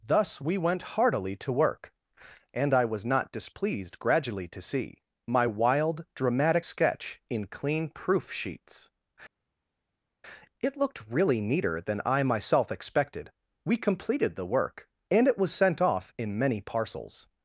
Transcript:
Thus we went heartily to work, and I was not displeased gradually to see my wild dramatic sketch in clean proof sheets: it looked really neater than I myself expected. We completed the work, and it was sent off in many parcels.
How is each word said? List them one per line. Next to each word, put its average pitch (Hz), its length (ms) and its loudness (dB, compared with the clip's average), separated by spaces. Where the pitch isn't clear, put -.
Thus 156 380 0
we 165 160 0
went 175 240 0
heartily 117 540 0
to - 180 -6
work, - 400 0
and 131 180 2
I 127 120 6
was 107 200 -4
not 131 260 0
displeased 110 680 -6
gradually 117 480 0
to 101 120 -12
see 117 380 -4
my 120 180 4
wild 135 720 2
dramatic 143 540 2
sketch - 680 -2
in 107 160 -2
clean 156 440 -2
proof - 420 -2
sheets: - 580 -10
it 269 140 -2
looked 269 340 -4
really 135 300 2
neater 104 400 0
than 104 260 -2
I 135 180 2
myself 120 500 2
expected. - 580 -4
We 220 140 2
completed 196 580 0
the 92 100 -4
work, 98 440 -2
and 226 200 6
it 240 80 0
was 190 160 0
sent 185 280 2
off 123 360 0
in 104 200 -4
many 120 220 0
parcels. - 680 -6